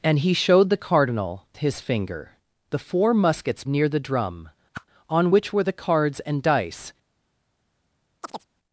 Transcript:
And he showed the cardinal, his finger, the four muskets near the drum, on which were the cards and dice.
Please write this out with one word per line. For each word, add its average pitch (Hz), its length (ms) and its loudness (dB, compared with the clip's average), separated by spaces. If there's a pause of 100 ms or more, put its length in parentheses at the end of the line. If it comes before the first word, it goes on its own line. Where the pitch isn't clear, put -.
And 156 160 2
he 180 140 2
showed 185 360 4
the 196 80 0
cardinal, 117 680 0 (120)
his 147 220 -4
finger, 95 540 -6 (380)
the 147 80 -4
four 202 340 0
muskets 170 540 0
near 143 200 0
the 147 120 -2
drum, 98 500 -4 (580)
on 170 240 2
which 202 240 2
were 202 100 0
the 185 100 -2
cards 151 480 0
and 147 200 -4
dice. 127 520 -2 (1800)